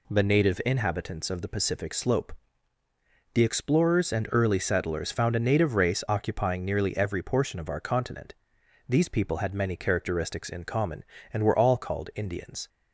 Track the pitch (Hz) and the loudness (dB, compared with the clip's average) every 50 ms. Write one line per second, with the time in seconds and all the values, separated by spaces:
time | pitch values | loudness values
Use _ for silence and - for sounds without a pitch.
0 | _ - 104 101 98 101 104 104 98 98 92 - - 120 131 127 107 92 80 87 | _ 0 0 2 4 4 4 4 4 4 2 0 -2 -2 0 0 0 -2 -2 -2
1 | - - 90 80 - - 92 90 - - - 90 - - 90 - 85 80 - - | -6 -6 -8 -8 -6 -6 -6 -6 -6 -6 -4 -4 -2 -2 -2 -4 -6 -6 -6 -2
2 | - 160 - 95 - - - - _ _ _ _ _ _ _ _ _ _ _ _ | 0 2 0 0 0 -4 -14 -16 _ _ _ _ _ _ _ _ _ _ _ _
3 | _ _ _ _ _ _ _ 117 117 113 - - - - 147 160 170 165 170 180 | _ _ _ _ _ _ _ 2 2 2 2 -4 -2 2 2 4 4 4 2 2
4 | 175 - - 113 110 - - 117 117 110 101 95 - - 104 92 - 85 78 76 | 0 0 -2 -4 -2 2 2 4 4 4 2 2 0 0 0 0 0 0 -4 -4
5 | 80 - - - 117 117 113 113 117 123 139 151 170 147 117 101 92 87 87 - | -4 -4 -2 0 0 2 2 0 2 4 4 4 4 4 4 4 4 4 2 0
6 | - - 104 98 - - - - 107 95 90 90 90 98 101 101 101 95 - 85 | 0 0 -2 0 0 -4 -2 -2 0 0 0 -2 -2 -2 0 0 0 0 2 0
7 | 101 101 104 92 - - - 131 139 - - 90 80 - - 78 - - 123 127 | 0 0 0 -6 -4 0 0 0 0 -2 -4 -8 -6 -6 -6 -8 -4 -2 -2 -2
8 | 123 - - - - - - _ _ _ _ _ _ _ _ _ _ - 123 151 | -2 -4 -10 -12 -12 -16 -20 _ _ _ _ _ _ _ _ _ _ 0 2 2
9 | 180 - - 113 98 - 80 78 101 92 95 98 98 95 90 - - - 92 85 | 2 2 0 -2 0 0 -2 -2 -2 -4 -2 -2 -4 -4 -4 -4 0 0 0 0
10 | - - 87 85 85 - - 104 - - 85 87 87 - - 113 107 87 76 - | 0 -2 -2 -2 -2 -4 -6 -10 -10 -8 -10 -10 -10 -4 -2 -2 -2 -2 -4 -10
11 | - _ - - - - - 110 107 107 - - 117 127 127 120 - - 78 78 | -12 _ -20 -20 -18 -8 -2 2 4 4 6 6 6 4 4 2 0 -6 -6 -6
12 | 80 - _ - 107 95 87 85 - - - - - _ _ _ _ _ | -6 -8 _ -6 -6 -6 -6 -8 -8 -10 -12 -14 -14 _ _ _ _ _